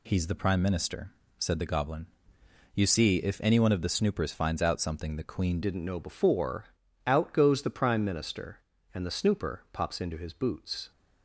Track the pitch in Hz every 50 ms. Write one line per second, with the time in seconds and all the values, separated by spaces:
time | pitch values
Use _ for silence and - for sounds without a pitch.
0 | _ - 104 92 82 85 92 - - 98 95 92 90 98 98 82 - - - -
1 | - 92 _ _ _ _ _ _ - - 85 78 85 80 80 76 76 76 80 78
2 | 85 - _ _ _ - - _ - - - - - _ _ 101 101 - - -
3 | 117 104 92 - - 98 98 - - 110 113 117 113 110 104 87 80 87 - -
4 | 113 104 - - 80 71 - - 82 80 82 80 85 85 78 - - - 78 76
5 | - 78 78 78 78 - - - 92 90 90 85 80 101 87 92 82 92 90 87
6 | - - - - - 190 135 92 76 65 64 - - - _ _ _ _ _ _
7 | _ 127 131 151 175 - - 160 147 143 139 131 - - - - 135 123 117 107
8 | 107 101 90 78 76 - - - - 87 - _ _ _ _ _ _ _ - 95
9 | 90 87 - - - 196 202 - - 73 64 - _ _ - - 85 - - -
10 | 92 87 82 78 87 82 - _ 127 120 82 - _ - - - - - _ _
11 | _ _ _ _